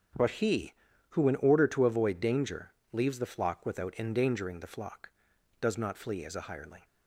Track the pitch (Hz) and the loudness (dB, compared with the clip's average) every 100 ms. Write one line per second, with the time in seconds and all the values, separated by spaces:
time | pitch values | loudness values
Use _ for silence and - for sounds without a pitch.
0 | _ - 120 - 220 131 71 _ _ _ | _ 0 0 2 0 0 -4 _ _ _
1 | _ - 139 135 135 151 147 - 123 113 | _ 2 2 4 6 6 6 4 2 4
2 | 110 90 117 127 135 80 85 _ _ 113 | 0 2 0 0 -2 -6 -12 _ _ -2
3 | 131 127 123 - 90 85 117 95 92 - | -2 -2 -8 -2 -2 -2 -6 -4 -6 -4
4 | 113 110 131 117 92 87 87 - 101 - | -2 2 2 0 -4 -8 -12 -10 -10 -12
5 | - _ _ _ _ _ 120 107 107 - | -20 _ _ _ _ _ -2 0 -4 -4
6 | - 98 76 92 - 82 80 87 _ _ | -6 -6 -6 -10 -8 -12 -12 -20 _ _